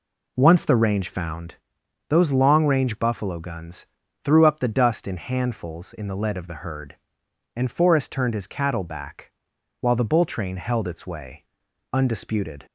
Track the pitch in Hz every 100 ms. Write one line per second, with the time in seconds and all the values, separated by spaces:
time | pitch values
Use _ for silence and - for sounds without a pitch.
0 | _ _ _ - 143 175 - 120 110 101
1 | 92 - 82 82 85 - _ _ _ _
2 | _ 160 165 135 135 151 156 135 131 107
3 | 113 117 101 85 85 82 82 90 - _
4 | _ _ - 160 156 - 123 110 123 117
5 | - 90 - 127 123 110 85 82 90 -
6 | 104 98 107 92 85 80 87 76 73 -
7 | _ _ _ _ _ - 127 - 180 160
8 | - - 123 107 - - 139 120 85 76
9 | 71 - - _ _ _ _ _ 123 120
10 | 107 160 170 - 95 92 113 120 92 85
11 | - 80 65 69 _ _ _ _ _ 131
12 | 131 113 - 107 87 73 -